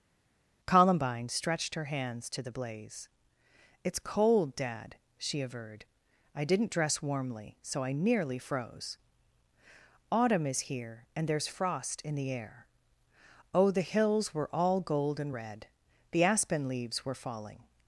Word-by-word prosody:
Columbine 145 -11 +6
stretched 165 +7 -1
her 160 -1 -4
hands 130 -5 -5
to - - -5
the 125 -2 -9
blaze. 110 -4 -9 0.7
"It's 180 0 -1
cold, 210 - +4
dad," 115 -5 -6 0.2
she 150 - -2
averred. 115 -4 -9 0.5
"I 145 - -2
didn't 190 +7 +3
dress 155 -4 +2
warmly, 130 -7 -5
so 140 - -3
I 130 - -3
nearly 160 - +1
froze. 125 -2 -6 1.2
Autumn 215 -7 +4
is 135 -1 -1
here 120 -2 -8
and 160 0 -1
there's 150 -2 +1
frost 185 -3 -3
in 150 -1 -5
the 135 -2 -3
air. 120 -5 -9 0.9
Oh, 190 +2 +7
the 195 0 +1
hills 215 +2 +2
were 145 -1 -3
all 185 +3 +3
gold 150 -3 -1
and 145 -2 -4
red 110 -3 -10 0.4
the 170 +1 +5
aspen 180 -8 +3
leaves 120 -2 -4
were 135 -1 -4
falling. 110 -5 -11
145 Hz, 140 wpm, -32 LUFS, 125-175 Hz, 1.2 s, Oh